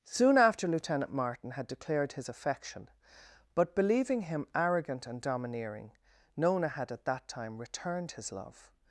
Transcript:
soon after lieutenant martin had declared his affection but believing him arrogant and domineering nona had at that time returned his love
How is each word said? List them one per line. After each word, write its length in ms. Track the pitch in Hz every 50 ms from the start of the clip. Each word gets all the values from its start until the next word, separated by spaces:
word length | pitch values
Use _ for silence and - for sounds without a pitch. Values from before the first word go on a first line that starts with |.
| _
soon 340 | - - - 240 262 277
after 300 | 269 233 226 208 - -
lieutenant 460 | 175 165 160 - - 160 139 139 - -
martin 380 | 139 127 120 120 - - 120
had 160 | 127 139 123
declared 460 | - 131 _ - - 156 147 143 135 -
his 140 | 143 123
affection 640 | - 117 - - 147 135 - - - - 90 - - _ _ _ _ - - - - - - _ _ _
but 200 | 165 175 175 -
believing 460 | 202 196 202 226 254 262 - 262 233
him 260 | 196 160 165 151 139 _ -
arrogant 500 | 151 170 175 180 175 160 - 131 127 -
and 140 | 123 120 123
domineering 720 | - 139 127 123 123 120 120 117 113 107 107 107 110 107 _ _ _ _ _ _ _ _ _
nona 340 | 139 156 175 190 185 170 151
had 220 | - 139 127 -
at 140 | 123 - _
that 220 | 147 131 127 _
time 300 | - - 127 113 110 110
returned 540 | 110 120 - - - - 180 175 180 175 160
his 200 | - - 107 -
love 400 | 101 95 90 - - - - - _ _ _ _